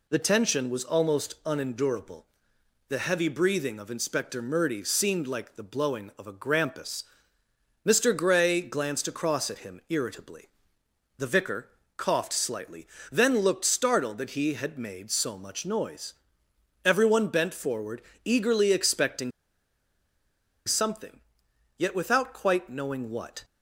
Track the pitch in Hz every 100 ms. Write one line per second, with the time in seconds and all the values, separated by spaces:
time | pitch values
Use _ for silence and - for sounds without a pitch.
0 | _ 151 - 214 233 143 127 127 - 165
1 | 160 147 - - 160 147 135 117 139 113
2 | 95 82 _ _ _ _ _ _ _ 131
3 | 139 180 165 131 185 196 135 107 104 120
4 | - 147 127 127 117 160 160 104 92 -
5 | 202 185 131 123 104 - 98 127 147 120
6 | 101 - 107 98 127 156 147 82 - -
7 | - _ _ _ _ _ _ _ 190 226
8 | 247 175 180 175 175 175 160 139 143 143
9 | - - 165 143 - 110 98 90 _ 160
10 | 117 - - 80 - _ _ _ _ _
11 | _ - 131 180 185 104 - _ _ -
12 | - 147 - - - 110 - 85 - -
13 | - 139 254 247 190 185 - - 254 226
14 | 120 107 131 143 147 131 147 151 113 92
15 | 107 - 135 98 98 - 175 220 113 76
16 | - - _ _ _ _ _ _ 185 185
17 | 220 220 202 160 175 - 147 113 107 120
18 | - _ 196 240 214 226 202 185 - -
19 | 135 - 127 - _ _ _ _ _ _
20 | _ _ _ _ _ _ - - 220 214
21 | - - _ _ _ _ _ _ 180 185
22 | 170 254 247 - 196 185 180 131 139 135
23 | 117 113 82 - - _